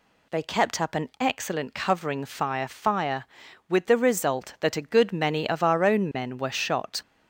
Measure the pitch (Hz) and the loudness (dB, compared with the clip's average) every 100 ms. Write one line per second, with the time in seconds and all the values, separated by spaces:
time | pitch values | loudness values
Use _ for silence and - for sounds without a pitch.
0 | _ _ _ 160 - 214 214 - 165 156 | _ _ _ -6 -4 0 0 0 -2 -2
1 | 156 _ 262 - - 160 135 - - 175 | -6 _ -2 -2 -6 -6 -6 -6 -2 0
2 | 160 139 139 - 139 131 131 - 214 202 | 0 -6 -8 -4 -4 -2 -6 -2 0 0
3 | 151 135 - - - - _ 185 180 233 | -2 -4 -8 -20 -20 -20 _ 0 4 4
4 | 247 208 147 131 - - 156 156 151 226 | 4 2 0 -2 -6 -2 -2 -2 2 4
5 | 226 170 156 156 - 160 170 165 190 214 | 4 2 0 0 -2 2 2 4 4 4
6 | 180 131 123 127 131 - - 143 - - | 0 -2 -6 -4 -4 -4 -2 -2 -4 -10
7 | - _ | -12 _